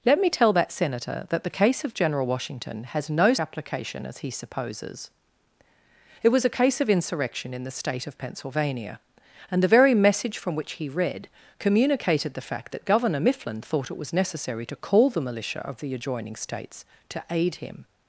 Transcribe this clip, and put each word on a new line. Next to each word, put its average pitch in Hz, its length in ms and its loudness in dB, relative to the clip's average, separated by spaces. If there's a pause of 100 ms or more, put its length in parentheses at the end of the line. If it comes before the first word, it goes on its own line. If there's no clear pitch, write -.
Let 277 160 6
me 381 120 2
tell 226 220 4
that 180 180 2
Senator - 580 -4
that - 140 -2
the 175 80 -4
case 233 320 2
of 240 100 -6
General 147 320 0
Washington 123 600 -6
has 151 240 -6
no 180 320 4
application - 680 -8
as 131 120 -10
he 139 120 -6
supposes. - 800 -8 (1120)
It 226 60 6
was 247 160 4
a 233 60 4
case 254 300 2
of 233 80 2
insurrection 151 640 0
in 127 120 -8
the 131 80 -8
State 127 340 -4
of 143 100 -10
Pennsylvania; 127 840 -6 (500)
and 185 140 4
the 175 40 2
very 254 240 8
message 202 460 4
from 165 160 -4
which 151 180 -6
he 151 160 -8
read 160 400 -4 (300)
communicated 202 760 2
the 131 60 -6
fact - 300 -8
that - 140 -10
Governor 202 340 2
Mifflin 117 420 0
thought 139 300 -4
it - 80 -8
was - 140 -8
necessary 127 520 -2
to 135 120 -10
call 240 340 4
the 180 100 -2
militia 120 460 -6
of 131 140 -10
the 139 120 -6
adjoining 120 440 -6
States - 480 -10 (240)
to - 200 -8
aid 170 280 0
him. - 280 -12 (240)